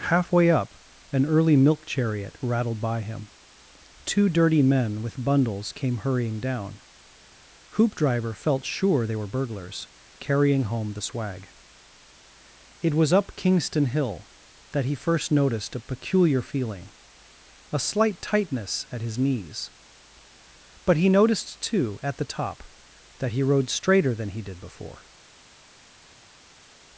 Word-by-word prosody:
Halfway 175 0 +4
up, 160 -6 +2 0.4
an 135 0 +3
early 160 0 +5
milk 150 +3 +5
chariot 110 -9 -4
rattled 120 -3 -2
by 115 0 -2
him; 105 -1 -10 0.7
two 205 0 +3
dirty 165 -4 +4
men 125 -6 +2
with 120 +3 -7
bundles 120 -7 +1
came 125 -4 -3
hurrying 120 -4 -2
down. 110 -5 -5 0.9
Hoopdriver 135 - +1
felt 135 +2 -1
sure 145 - +1
they 110 - -3
were 105 -1 -5
burglars, 100 -5 -6 0.3
carrying 140 -1 +2
home 110 -1 -4
the 105 - -10
swag. 100 -4 -6 1.3
It 165 -2 +1
was 155 -1 +3
up 195 +2 +3
Kingston 175 -5 +2
Hill 125 - -3 0.4
that 140 -3 -1
he 145 +3 -1
first 165 +3 -1
noticed 135 -8 +1
a 125 - -6
peculiar 135 +2 +1
feeling, 115 -10 -6 0.8
a 145 - 0
slight 210 - +1
tightness 155 - -2
at 120 -3 -7
his 115 0 -6
knees; 125 - -2 1.1
but 180 -3 +5
he 185 +4 +4
noticed, 210 +3 +3
too, 125 - -1
at 140 -2 -4
the - - -2
top - - -6 0.5
that 130 -4 -4
he 135 +3 0
rode 135 -2 +2
straighter 190 -9 +3
than 110 -2 -6
he 110 +3 -9
did 95 -3 -13
before. - - -16
130 Hz, 135 wpm, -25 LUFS, 110-155 Hz, 1.3 s, early